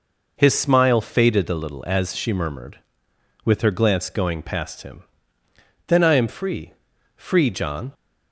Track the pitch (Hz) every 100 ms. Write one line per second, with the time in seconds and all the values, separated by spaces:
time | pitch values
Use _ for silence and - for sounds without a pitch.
0 | _ _ _ _ 143 - - 131 127 117
1 | - - 117 110 87 82 78 71 - 95
2 | 92 - - 98 80 67 62 - _ _
3 | _ _ _ _ - 107 113 92 113 98
4 | - - 90 82 - 90 80 - 76 85
5 | - _ _ _ _ _ _ _ - 175
6 | 170 143 117 - 190 113 78 _ _ _
7 | _ _ - 180 139 92 78 73 123 _
8 | _ _ _